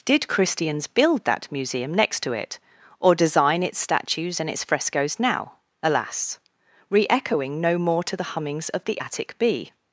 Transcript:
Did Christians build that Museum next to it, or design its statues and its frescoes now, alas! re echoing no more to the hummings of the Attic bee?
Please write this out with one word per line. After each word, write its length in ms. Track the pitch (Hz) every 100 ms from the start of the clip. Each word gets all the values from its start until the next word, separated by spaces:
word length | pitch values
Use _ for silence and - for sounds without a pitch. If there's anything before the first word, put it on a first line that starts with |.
Did 240 | - 294 -
Christians 600 | - 185 - 160 151 -
build 380 | - 302 285
that 260 | - - -
Museum 420 | 139 131 127 127
next 280 | 180 254 -
to 100 | 143
it, 260 | 113 - - _ _ - _
or 140 | 185
design 460 | 170 165 160 143 170
its 160 | 185 -
statues 600 | - 160 - - 170 175
and 100 | 160
its 140 | -
frescoes 560 | - 147 - 147 147 -
now, 340 | 247 180 - - _ _
alas! 560 | 156 135 - - - - _ _ _ _ _
re 160 | 202 208
echoing 520 | 262 - 156 135 151
no 160 | 170 175
more 260 | 175 165
to 140 | 175 -
the 60 | -
hummings 340 | 165 151 147 -
of 160 | 180
the 140 | - -
Attic 400 | - - - -
bee? 340 | 233 139 85 _ _